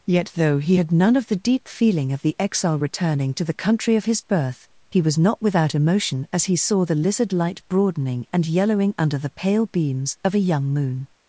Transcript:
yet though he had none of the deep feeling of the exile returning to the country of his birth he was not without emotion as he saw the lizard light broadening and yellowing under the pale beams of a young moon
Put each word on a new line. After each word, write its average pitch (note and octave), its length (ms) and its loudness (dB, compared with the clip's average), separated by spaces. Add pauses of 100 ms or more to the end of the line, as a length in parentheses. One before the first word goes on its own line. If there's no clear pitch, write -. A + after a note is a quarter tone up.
yet F3 300 0
though D#3 220 2
he D#3 200 2
had F3 160 0
none F#3+ 240 4
of C4 120 -2
the G#3+ 80 -2
deep B3 320 -2
feeling D#3+ 440 0
of C#3 100 -4
the - 180 0
exile E3+ 400 -2
returning C#3+ 540 -2
to F3+ 100 -4
the D#3 100 -4
country A3+ 420 0
of G#3+ 100 -2
his A3 160 -2
birth C#3 460 -2 (220)
he F#3 120 2
was D#3 160 2
not F3 240 2
without F3 340 2
emotion D3+ 580 0
as F3+ 120 -2
he F#3 100 2
saw F#3 300 0
the D#3+ 100 0
lizard G3 360 0
light F3 360 -2
broadening D3 640 0
and E3+ 140 2
yellowing G3 500 0
under D3 200 0
the C#3+ 120 -4
pale G#3 380 0
beams C#3 560 -2
of F#3+ 100 0
a G#3 60 2
young E3 240 0
moon C#3 460 -2 (200)